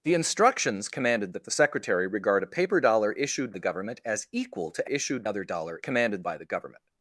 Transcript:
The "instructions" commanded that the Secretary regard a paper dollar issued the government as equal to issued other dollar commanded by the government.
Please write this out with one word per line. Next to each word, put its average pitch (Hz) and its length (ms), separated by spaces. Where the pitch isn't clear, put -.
The 160 120
"instructions" 165 720
commanded 117 440
that 95 100
the - 80
Secretary 98 560
regard 101 340
a 92 60
paper 180 340
dollar 110 320
issued 135 400
the 95 80
government 95 460
as 107 260
equal 240 400
to - 180
issued 135 420
other 101 160
dollar 82 360
commanded 117 440
by 85 140
the 80 80
government. 78 380